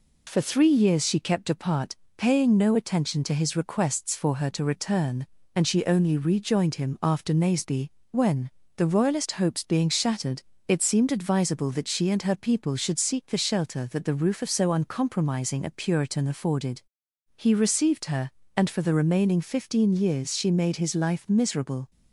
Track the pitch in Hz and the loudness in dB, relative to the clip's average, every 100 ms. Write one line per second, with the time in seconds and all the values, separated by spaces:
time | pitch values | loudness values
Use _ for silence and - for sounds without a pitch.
0 | _ _ - 190 - 254 320 269 208 165 | _ _ -4 -2 0 4 4 6 4 4
1 | - 165 - 175 - 156 180 151 - - | 2 -2 0 -2 -2 -4 0 -2 -2 -10
2 | - - 226 277 262 208 208 226 - 180 | -20 -2 2 4 4 4 4 2 0 -2
3 | 151 151 143 147 156 165 160 - 165 - | 0 -2 -2 -2 0 -2 -4 -2 -2 -2
4 | - - 156 135 143 - 147 147 - 196 | -6 -2 -2 0 -4 -2 -4 -4 -2 0
5 | 143 127 135 - - 180 160 180 - 180 | 0 -4 -8 -14 -6 -2 2 0 2 2
6 | 175 151 151 202 208 214 175 147 135 139 | 2 2 0 0 0 2 2 0 -4 -2
7 | 160 156 - 160 180 180 - 135 139 - | -2 -2 0 2 2 0 -2 -4 -4 -12
8 | _ 240 240 135 127 - - - 165 190 | _ 0 2 0 -4 -12 -20 -2 0 2
9 | 254 302 - - 180 - - 160 165 - | 2 0 -4 -2 -2 -2 -2 0 2 0
10 | 233 220 135 131 - - - 180 - 214 | -2 -2 -4 -8 -12 -16 -2 0 2 2
11 | 254 254 180 190 180 156 139 135 143 - | 2 0 0 0 0 -2 -2 -2 -6 -2
12 | 175 202 185 190 - 233 147 135 - 165 | 0 0 -2 -2 0 -2 0 -4 -2 -2
13 | - 262 _ 202 - 202 156 139 123 151 | -2 -4 _ -4 -2 -2 -2 -6 -6 -4
14 | 151 143 165 202 240 - 180 165 156 - | -2 0 0 -2 -4 0 0 0 -2 -2
15 | 262 - 147 131 127 135 160 - - 165 | -2 0 0 -2 -2 -4 -6 -6 -2 0
16 | 143 151 139 143 170 143 131 123 _ _ | 0 -2 -2 -2 -2 -2 -2 -8 _ _
17 | _ _ _ _ 226 214 214 - 311 311 | _ _ _ _ 0 2 2 2 0 0
18 | - 139 131 _ - - 190 - 170 156 | -2 -4 -4 _ -6 -2 0 0 0 2
19 | 156 180 196 180 - 262 - 233 214 185 | 4 2 2 0 -2 -6 -2 0 2 2
20 | 196 139 131 - 190 175 170 165 170 170 | 0 0 -4 -2 0 2 0 0 -2 0
21 | 165 175 - 208 240 156 135 131 131 _ | 0 -2 0 0 2 -2 -4 -6 -8 _
22 | _ | _